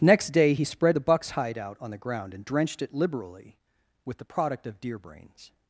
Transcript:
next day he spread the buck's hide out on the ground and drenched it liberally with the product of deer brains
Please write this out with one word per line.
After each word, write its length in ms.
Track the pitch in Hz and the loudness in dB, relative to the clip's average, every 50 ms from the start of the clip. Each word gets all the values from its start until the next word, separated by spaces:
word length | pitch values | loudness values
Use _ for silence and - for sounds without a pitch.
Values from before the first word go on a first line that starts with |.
| 156 | 8
next 280 | 175 214 208 - - | 8 6 6 4 0
day 240 | 143 170 156 147 143 | 4 4 6 6 4
he 100 | 143 147 | 2 0
spread 320 | - - _ 170 165 | -4 -2 _ 2 2
the 80 | 170 151 | 2 2
buck's 300 | 127 - 165 151 - - | 4 2 2 2 2 -6
hide 260 | - 151 127 117 113 | -6 -4 -4 -4 -6
out 220 | 113 101 101 104 _ | -8 -8 -10 -10 _
on 100 | 139 110 | -12 -12
the 60 | 104 | -12
ground 380 | 98 - 123 120 110 95 95 92 | -10 -8 -6 -6 -6 -6 -10 -12
and 100 | 95 101 | -14 -8
drenched 380 | - 135 147 160 160 - - | -2 0 0 0 0 -2 -8
it 100 | 143 - | -10 -8
liberally 640 | - 139 170 180 147 123 98 90 87 95 - - _ _ _ _ _ _ _ _ _ _ _ | -2 -2 -2 -2 -2 -6 -8 -10 -14 -18 -20 -20 _ _ _ _ _ _ _ _ _ _ _
with 140 | 127 120 _ | -12 -12 _
the 80 | 117 | -14
product 400 | _ - - 160 147 131 - _ | _ -4 -2 -2 -2 -4 -6 _
of 120 | 120 104 _ | -14 -12 _
deer 200 | - 120 117 104 | -8 -8 -8 -10
brains 540 | 87 85 76 76 82 - _ _ - - _ _ _ | -12 -18 -20 -20 -20 -20 _ _ -20 -20 _ _ _